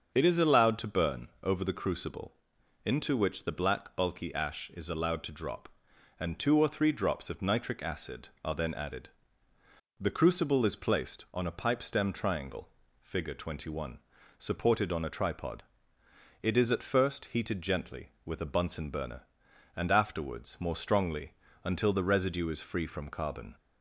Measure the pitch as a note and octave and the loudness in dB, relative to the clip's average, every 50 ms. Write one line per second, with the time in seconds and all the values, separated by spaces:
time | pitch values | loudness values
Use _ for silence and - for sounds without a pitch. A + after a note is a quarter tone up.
0 | _ _ _ C3+ C#3+ F3 E3+ E3+ E3 D#3 C#3+ B2 A2+ A2+ A2 - - G#2+ - F#2+ | _ _ _ 4 4 6 6 6 6 6 8 8 8 6 4 0 -6 0 2 4
1 | E2 D2 C2 A#1+ A#1+ - _ _ - F#2 G2 F2 F#2 F#2+ F2+ - - G2 F2 - | 4 4 2 -4 -10 -14 _ _ 0 0 0 0 0 -2 -2 -2 -2 -2 -2 -2
2 | - - - D2+ - - _ _ _ _ _ _ _ _ _ _ _ G2+ A#2+ D3 | -4 -8 -8 -10 -12 -12 _ _ _ _ _ _ _ _ _ _ _ -2 0 0
3 | - - C#3+ A#2 G#2 F#2 - - - - D#2+ - F2+ F#2+ G2+ - - - _ - | 0 0 2 2 2 2 0 -2 -6 -6 -4 0 2 2 2 0 -4 -8 _ 0
4 | F#2 F2+ E2 - - D#2+ - D2 D2+ D2 D2 - - - - F2 D#2+ E2 E2 D#2+ | 0 0 0 -4 -8 -6 -4 -4 -4 -4 -4 -10 -12 -12 -10 -10 -6 -6 -4 -2
5 | E2 E2 E2 D#2 - - D2+ - E2 C#2 A1 - _ - _ _ _ _ _ _ | 0 -2 -2 -2 -4 -10 -10 -8 -6 -8 -8 -8 _ -20 _ _ _ _ _ _
6 | _ _ _ _ F2+ E2+ E2 - - C#3+ D3+ D3+ D#3 D3+ - - D#3 D#3 C#3+ A#2 | _ _ _ _ -6 -6 -4 0 2 4 6 6 6 2 2 2 0 0 2 2
7 | G2+ E2+ D2 - - - E2 - F#2+ F#2 G#2+ A#2 - - - - - E2 D2+ - | 0 0 0 -2 -4 -8 -6 -2 0 0 0 0 0 -4 -8 -6 -6 -6 -6 -6
8 | - - B1+ B1+ - - _ _ - D#2 D#2 D#2 E2 E2 D#2+ - D2 C#2+ - B1+ | -6 -8 -8 -12 -12 -18 _ _ -6 -4 -2 0 -2 -2 -2 -4 -6 -6 -8 -10
9 | - - _ _ _ _ _ _ _ _ _ _ _ _ - - _ _ _ _ | -12 -16 _ _ _ _ _ _ _ _ _ _ _ _ -20 -20 _ _ _ _
10 | F#2+ G2+ - - D#3+ F3+ F3+ - D#3+ C#3 C#3 C3 A#2 G#2 - - - - G#2+ D#2 | -2 -2 2 6 6 6 6 4 2 2 4 4 4 2 0 0 0 0 0 0
11 | B1+ - - - - _ - F2+ F2+ E2+ - - - A#2 B2 A#2+ - - - A2 | 0 -4 -10 -12 -14 _ -6 -4 -4 -4 -4 -2 -2 -2 -2 0 -4 -2 0 0
12 | G2+ G2 F2+ - - G2+ F2 D2+ C2+ C2+ A1+ A1 - _ _ _ _ _ _ _ | 0 0 -2 0 0 0 0 -2 -4 -8 -10 -12 -12 _ _ _ _ _ _ _
13 | _ - - F#2 E2 D2+ C#2 - - E2 D2+ C#2+ - D#2+ D2+ D#2 D2+ C2 A#1 - | _ -4 -4 -4 -4 -4 -8 -8 -6 -8 -6 -6 -6 -6 -6 -6 -6 -8 -10 -14
14 | _ _ _ _ - - _ _ - - G2 - - A#2+ A2+ - G#2+ E2+ E2+ E2 | _ _ _ _ -20 -20 _ _ -6 -6 -4 2 4 4 4 4 2 0 0 -2
15 | E2 D#2 - - G2+ F2 D2+ - - B1+ A1 A1 - _ _ _ _ _ _ _ | -2 -4 -2 -2 -2 -2 -2 -4 -8 -8 -8 -10 -14 _ _ _ _ _ _ _
16 | _ _ _ - - - _ _ - A2+ G#2+ B2 B2 A2+ A#2+ - - - - C3 | _ _ _ -20 -20 -20 _ _ -2 2 4 4 4 4 2 0 -2 2 4 4
17 | C3 C#3 C#3 - - - - A#2 A2 - A2 F#2 E2 F#2+ F#2 E2+ - - - B1+ | 4 4 0 -6 -10 -4 -2 -2 0 0 -4 -4 0 0 -2 -2 -2 -6 -12 -12
18 | - - _ _ _ E2 D#2+ - E2 C#2+ - F2 F2 E2+ - - D#2 C#2+ C2+ C#2+ | -12 -14 _ _ _ -6 -4 -4 -4 0 2 0 2 2 -2 -4 -6 -4 -4 -4
19 | C2+ A#1+ A1+ B1 - _ _ _ _ _ _ - _ _ _ F2+ F2 E2+ F#2+ G#2 | -6 -6 -8 -14 -16 _ _ _ _ _ _ -20 _ _ _ -4 0 4 4 4
20 | G#2 - - - D2 C2+ A#1+ A#1 A1+ - - - F2+ E2+ D#2+ - - - G#2+ G2+ | 4 2 -4 -6 -6 -6 -8 -10 -12 -14 -10 -4 -4 -4 -2 -4 0 2 2 2
21 | F#2+ E2+ D#2 D2 - - _ _ _ _ - _ _ F#2+ F#2 E2 - G#2 G2 G2 | 4 0 -4 -6 -8 -10 _ _ _ _ -20 _ _ -4 -2 2 2 2 2 4
22 | F2+ F#2 G2 G2 F2+ F#2+ E2+ F2 E2+ D#2+ D#2+ - - - - F2+ E2 D#2 - D2+ | 4 4 2 2 2 0 -2 -2 -2 -2 -2 -4 -6 -4 -2 -2 -2 -2 -6 -8
23 | D2 C#2+ - - D#2 D2+ C#2 A#1+ A1 A1 - _ _ _ _ _ | -8 -8 -6 -4 -4 -4 -4 -8 -12 -14 -16 _ _ _ _ _